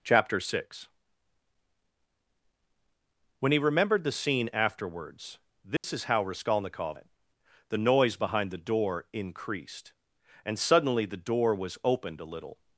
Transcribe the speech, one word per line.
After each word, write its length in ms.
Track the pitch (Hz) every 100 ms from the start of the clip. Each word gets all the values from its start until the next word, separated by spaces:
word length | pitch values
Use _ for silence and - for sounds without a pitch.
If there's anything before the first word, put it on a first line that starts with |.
CHAPTER 360 | - 117 - 98
six 480 | - 107 - - - _ _ _ _ _ _ _ _ _ _ _ _ _ _ _ _ _ _ _ _ _ _ _ _ _
When 120 | 135
he 80 | 147
remembered 440 | 147 151 202 208
the 80 | 160
scene 380 | - - 131 113
afterwards, 880 | 107 110 - 95 85 76 - - - _ _
this 300 | 95 139 -
is 120 | 120
how 200 | - 113
Raskolnikov 760 | 95 90 - 107 98 - 80
it. 120 | 76 _ _ _ _ _ _ _
The 80 | 107
noise 400 | 113 135 123 98
behind 340 | 104 107 98
the 60 | 90
door 480 | 80 110 101 87 -
increased, 800 | 110 95 - - 98 - - - _ _ _ _ -
and 160 | 104 107
suddenly 460 | - 170 143 120
the 140 | 104 98
door 360 | 87 117 117
was 220 | 101 92 -
opened 340 | 123 127 92 80
a 60 |
little. 340 | 80 82 76 - _